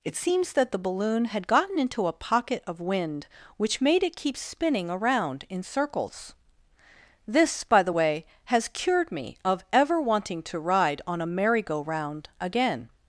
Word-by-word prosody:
It - - -6
seems 360 0 0
that 260 -3 +2
the 200 - -2
balloon 205 +5 0
had 210 -5 -5
gotten 350 +5 +3
into 245 - 0
a - - 0
pocket 235 - -1
of 175 -2 -8
wind 170 -5 -3 0.3
which 215 +5 0
made 320 +8 +5
it 350 -3 0
keep 285 -4 -4
spinning 275 - -2
around 185 - 0
in 185 -1 -6
circles. 280 +9 -4 0.9
This, 310 +7 +3
by 210 -5 +7
the 180 0 -2
way, 160 -3 +1 0.2
has 235 -2 +2
cured 360 -1 0
me - - -8
of 185 0 0
ever 290 +7 +5
wanting 210 - -1
to 170 - -6
ride 175 -3 +2
on 175 -1 -3
a - - -2
merry 205 +7 +2
go 155 -7 -4
round 150 0 -6
again. 180 - -1
210 Hz, 175 wpm, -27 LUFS, 175-260 Hz, 0.9 s, by